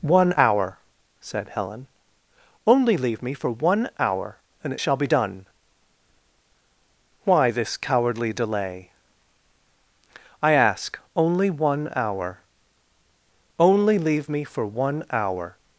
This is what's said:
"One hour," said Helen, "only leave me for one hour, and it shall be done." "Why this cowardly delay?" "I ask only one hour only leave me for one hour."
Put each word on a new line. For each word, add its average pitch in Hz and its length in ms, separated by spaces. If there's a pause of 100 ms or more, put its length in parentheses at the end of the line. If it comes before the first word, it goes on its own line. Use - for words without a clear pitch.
"One 180 360
hour," 104 420 (420)
said - 280
Helen, 107 380 (800)
"only 240 300
leave 123 260
me 131 120
for 135 160
one 175 380 (100)
hour, 98 400 (240)
and 135 100
it - 100
shall 139 180
be 139 100
done." 98 400 (1800)
"Why 151 260
this 113 260
cowardly 120 560
delay?" 98 580 (1500)
"I 156 100
ask 117 460 (180)
only 175 340
one 147 440
hour 95 460 (1200)
only 202 400
leave 151 300
me 147 160
for 123 220
one 135 440
hour." 92 460 (220)